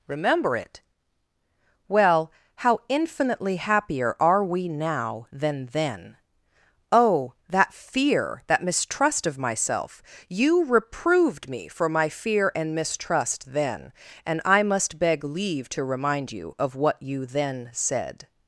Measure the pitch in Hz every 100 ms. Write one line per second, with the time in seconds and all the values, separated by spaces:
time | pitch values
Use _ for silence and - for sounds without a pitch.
0 | - 143 196 339 202 117 - - _ _
1 | _ _ _ _ _ _ _ _ _ 202
2 | 196 165 160 _ _ - 247 226 - 277
3 | 320 - 262 - 196 180 208 214 - 139
4 | 120 - 160 196 190 180 180 151 160 143
5 | 117 113 120 139 151 143 127 147 156 98
6 | 101 - _ _ _ _ _ _ _ 226
7 | 233 165 127 _ _ 190 - - - 262
8 | 285 175 85 - - - 180 175 - -
9 | 285 - 170 135 127 110 - 110 - -
10 | - - _ 180 277 349 302 233 - -
11 | 339 359 320 147 135 123 80 - 160 160
12 | 156 - 226 214 196 - 160 160 156 -
13 | - 165 120 - 135 135 143 95 67 _
14 | - - - 160 - 202 208 196 - 156
15 | 170 156 143 160 202 147 120 - 131 131
16 | 143 143 131 107 82 - 135 131 151 -
17 | 135 135 127 139 143 131 120 - - 123
18 | 73 - - _